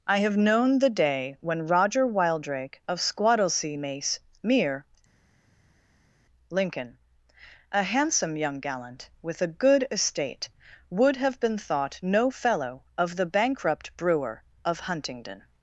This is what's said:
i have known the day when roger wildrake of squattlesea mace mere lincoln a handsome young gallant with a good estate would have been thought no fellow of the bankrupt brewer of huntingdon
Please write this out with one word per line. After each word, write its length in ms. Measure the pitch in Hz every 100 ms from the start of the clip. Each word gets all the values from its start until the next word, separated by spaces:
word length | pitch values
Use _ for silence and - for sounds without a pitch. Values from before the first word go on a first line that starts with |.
| -
i 100 | 202
have 140 | 208
known 440 | 202 208 220 254 269
the 100 | 269
day 480 | 202 147 135 131 139
when 260 | 165 165 160
roger 400 | 175 208 254 262
wildrake 760 | 202 170 165 147 135 131 - -
of 120 | 175
squattlesea 760 | - - 214 233 185 - 156
mace 460 | 147 143 139 - - _ _
mere 440 | 208 254 151 135 - _ _ _ _ _ _ _ _ _ _ _ _ _ _ _ _
lincoln 480 | 180 185 139 120 - _ _ _ _ - - _
a 120 | 202
handsome 560 | 185 247 311 - 170 156
young 200 | 151 139
gallant 520 | 143 131 123 127 - _
with 220 | 165 160
a 40 | 175
good 400 | 160 262 277 262
estate 580 | 202 - - 139 - - _ - - _
would 280 | 180 262 269
have 220 | 269 254
been 200 | 233 214
thought 420 | - 147 139 -
no 300 | 185 208 254
fellow 540 | - 240 190 127 127 _ -
of 200 | 175 175
the 100 | 175
bankrupt 680 | 202 247 269 165 151 - -
brewer 480 | 175 160 127 110 _ _
of 140 | 170 165
huntingdon 640 | - 170 - 123 110 98 _ _